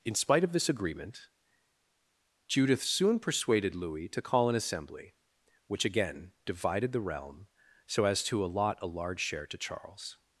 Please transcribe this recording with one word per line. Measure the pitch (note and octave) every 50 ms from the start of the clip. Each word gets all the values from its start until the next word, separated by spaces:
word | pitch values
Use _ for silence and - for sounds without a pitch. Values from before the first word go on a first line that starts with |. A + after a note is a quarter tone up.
| _
In | A2+ G#2+
spite | - - - C#3 E3 F3+
of | F3
this | E3+ E3+ -
agreement, | - C#3+ A2+ G2 E2 D#2 D2 D2+ F#2+ - - - _ _ _ _ _ _ _ _ _ _ _ _ _ _ _ _ _ _ _ _ _ _ _ _
Judith | - - C#3 C3+ C3 C3 -
soon | - - - - F#3 G#3 - A3+
persuaded | - E3 C#3+ - - - A2+ G#2+ G2 F#2+ F2
Louis | F2+ F2 E2 D#2 D#2 E2+ F2
to | - B2
call | - - - B2 A#2+ A#2+
an | A#2
assembly, | A2+ - - G2+ E2 D2 C#2 - - - - _ _ _ _ _ _ _ _ _ _ _
which | _ G#2 - -
again | G#2+ F#2 A2 G2 E2 C#2 C#2+ E2 F#2 _ _ _
divided | - F#2 F2 - F2+ F2 G2+ A#2 B2+
the | B2+ B2
realm | G#2 F2+ D#2 C#2+ C#2 C#2+ C#2+ D#2+ G2+ _ _ _ _ _ _ _ _
so | - - - G#2
as | G2+ G2+ - -
to | - A#2+ G#2 F#2+
allot | F2 F2 G2+ G#2 G#2 G2 -
a | G2
large | F2+ E2 E2+ F2 F2+ F#2 F2
share | - - - D2+ D2
to | - -
Charles. | - - - D#2 - - - - - - - - _ _ _ _ _